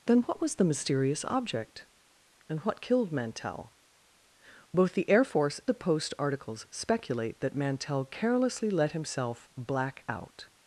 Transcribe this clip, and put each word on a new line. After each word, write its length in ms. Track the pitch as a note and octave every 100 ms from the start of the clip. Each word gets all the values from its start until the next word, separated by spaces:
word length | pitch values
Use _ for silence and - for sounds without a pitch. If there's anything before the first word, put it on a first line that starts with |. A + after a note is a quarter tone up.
Then 180 | - A#3+
what 180 | A#3+ -
was 140 | D#4
the 80 | -
mysterious 600 | F3+ C#3+ - C3+ C3+ D3
object? 600 | - C4 A#3+ A2+ A2 - - _ _ _ _ _ -
And 120 | D#3+
what 200 | G#3 -
killed 300 | - B3+ G3+
Mantell? 640 | D3 A2+ - A2 - - _ _ _ _ _ _ _ - - -
Both 200 | E3+ F#3
the 160 | - E3+
Air 140 | G#3
Force 380 | C4 D#3 D3 - -
the 60 |
Post 400 | - - D#3 - -
articles 480 | C#3+ C#3 - A2 -
speculate 680 | - - A3+ - A#2+ A2+ -
that 140 | -
Mantell 500 | C#3 C#3 C3+ - C#3
carelessly 680 | C3 - A3+ B3 B3+ - G#3+
let 220 | F3+ D3+
himself 560 | D#3+ D3 - B2 A#2+ - -
black 480 | A#2+ C3+ C3 - -
out. 420 | G#2 - - - _